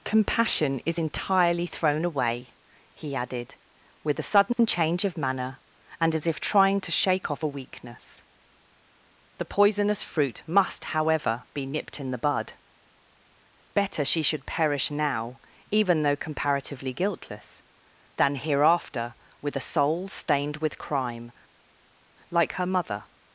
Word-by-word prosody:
"Compassion 210 Hz, -, +3 dB
is 165 Hz, +1 st, -1 dB
entirely 170 Hz, +1 st, +1 dB
thrown 155 Hz, -1 st, 0 dB
away," 125 Hz, -7 st, -2 dB, 0.4 s
he 145 Hz, -3 st, -5 dB
added, 125 Hz, 0 st, -5 dB, 0.5 s
with 150 Hz, -1 st, -1 dB
a -, -, -1 dB
sudden 230 Hz, +3 st, +5 dB
change 175 Hz, -1 st, +2 dB
of 185 Hz, -4 st, -2 dB
manner, 130 Hz, -2 st, -3 dB, 0.4 s
and 165 Hz, -1 st, +3 dB
as 160 Hz, +1 st, -1 dB
if 165 Hz, -, 0 dB
trying 195 Hz, -1 st, +4 dB
to -, -, -4 dB
shake 185 Hz, -4 st, +3 dB
off 145 Hz, +2 st, -4 dB
a 155 Hz, -, 0 dB
weakness. 130 Hz, -4 st, -7 dB, 1.1 s
"The -, -, -3 dB
poisonous 205 Hz, 0 st, +3 dB
fruit 140 Hz, -7 st, -1 dB
must, 190 Hz, +4 st, +2 dB
however, 155 Hz, -6 st, 0 dB
be 140 Hz, -2 st, -4 dB
nipped 145 Hz, +2 st, -4 dB
in 135 Hz, -2 st, -5 dB
the 125 Hz, -, -3 dB
bud. 145 Hz, +4 st, -1 dB, 1.2 s
Better 200 Hz, -8 st, +1 dB
she 160 Hz, +4 st, +3 dB
should 150 Hz, -2 st, +1 dB
perish 150 Hz, -3 st, +1 dB
now, 130 Hz, -5 st, -2 dB, 0.3 s
even 190 Hz, -7 st, +3 dB
though 145 Hz, -1 st, +2 dB
comparatively 140 Hz, -3 st, -3 dB
guiltless, 175 Hz, -, -4 dB, 0.5 s
than 140 Hz, 0 st, +3 dB
hereafter 140 Hz, -4 st, +1 dB, 0.3 s
with 145 Hz, 0 st, -4 dB
a 135 Hz, -, -1 dB
soul 160 Hz, +7 st, +1 dB
stained 150 Hz, -5 st, 0 dB
with 155 Hz, 0 st, -2 dB
crime, 120 Hz, -4 st, -4 dB, 1.0 s
like 170 Hz, -1 st, +2 dB
her 180 Hz, -, -1 dB
mother." 180 Hz, -, -2 dB
150 Hz, 135 wpm, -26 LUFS, 135-175 Hz, 1.2 s, sudden